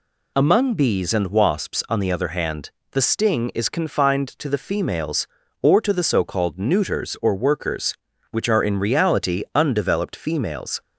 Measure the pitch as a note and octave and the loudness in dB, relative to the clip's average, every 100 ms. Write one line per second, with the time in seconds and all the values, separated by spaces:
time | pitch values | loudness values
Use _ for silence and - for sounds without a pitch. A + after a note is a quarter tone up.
0 | _ _ _ C#3 D3 G3+ C4+ F3 C3+ F#2+ | _ _ _ 0 4 4 2 2 2 2
1 | F2 A2 F#2+ G#2 F#2+ D#2 - - - G#2+ | 0 0 2 4 4 2 -6 -8 -2 -2
2 | F#2+ F2 F2 F2 E2 D#2 - _ _ C3+ | 0 0 -2 -2 -4 -4 -10 _ _ -2
3 | - - G#3+ C#3 A#2+ - A2+ - D#3+ - | -2 0 0 0 -2 -2 -4 -4 -4 0
4 | C#3 C#3 C3+ - C#3+ C3+ - G3+ D#3 E2+ | 2 2 -2 -6 -4 -4 -2 -2 0 -2
5 | D#2 D2+ - _ _ _ C#3+ G3 G#3 F3+ | -2 -4 -6 _ _ _ 4 4 2 -2
6 | E3+ G#2 F2 F#2+ F2 D#2+ G#2 G3 F3+ D#2 | 2 0 0 -2 -2 -2 0 0 0 -2
7 | - - A2+ G2 C3 D3 - - - - | -4 -2 -2 0 0 0 -2 -4 -6 -8
8 | _ _ _ A2+ A2+ A2 G#2 G2+ G2+ C#3 | _ _ _ -4 2 2 2 0 0 2
9 | F#3 A2 F#2 F2+ - C#3 D#3 G#2+ F#2 E2 | 2 0 0 -4 -2 0 2 0 0 0
10 | E2+ - - E3 G2 C#2+ G1+ - _ | -2 -6 -4 -2 -2 -6 -8 -12 _